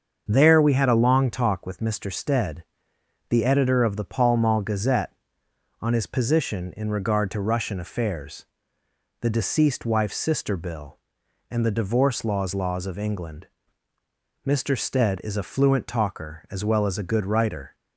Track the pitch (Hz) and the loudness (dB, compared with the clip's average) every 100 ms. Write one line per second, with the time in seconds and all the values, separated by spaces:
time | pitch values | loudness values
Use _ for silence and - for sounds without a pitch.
0 | _ _ - 113 156 160 147 135 135 113 | _ _ 0 4 8 8 6 4 4 4
1 | 120 131 131 - 117 95 - - 113 107 | 6 4 2 0 0 0 -6 -4 -4 -4
2 | 101 - - 135 92 78 - _ _ _ | -6 -6 -2 0 0 -6 -14 _ _ _
3 | _ _ _ 120 120 139 127 127 117 101 | _ _ _ 2 4 2 2 2 2 0
4 | 98 - 123 120 113 110 101 101 117 123 | -6 0 2 4 2 2 0 -2 0 0
5 | - _ _ _ _ _ _ _ 117 120 | -2 _ _ _ _ _ _ _ -2 -2
6 | - - 117 156 - 98 90 - 107 104 | -2 -4 0 0 0 -6 -6 -6 -4 -2
7 | 98 107 104 107 101 113 - 95 85 - | 0 0 0 -2 -2 -2 -2 -6 -6 -4
8 | 113 82 71 - _ _ _ _ _ _ | -4 -4 -8 -16 _ _ _ _ _ _
9 | _ _ 120 113 - - 151 - 117 110 | _ _ -2 -2 -2 2 2 0 -2 0
10 | 104 - - 151 - 95 87 80 73 _ | 0 -4 -4 -2 -2 -4 -4 -8 -12 _
11 | _ _ _ _ _ 120 113 104 98 120 | _ _ _ _ _ -2 0 0 0 2
12 | 139 - 113 101 95 95 92 90 92 90 | 2 0 -2 -2 -2 -2 -2 -4 -6 -6
13 | 107 101 82 78 - _ _ _ _ _ | -4 -4 -8 -12 -18 _ _ _ _ _
14 | _ _ _ _ 131 139 - 127 - 131 | _ _ _ _ -4 -2 0 -2 -2 0
15 | 110 95 - 101 92 - 139 135 - 120 | 2 0 -4 -6 -4 0 2 2 -2 -2
16 | 101 - 78 78 _ 95 104 110 104 92 | -2 -2 -12 -12 _ -4 0 2 0 -2
17 | 90 110 95 110 113 78 65 _ _ | -2 -2 0 0 0 -4 -12 _ _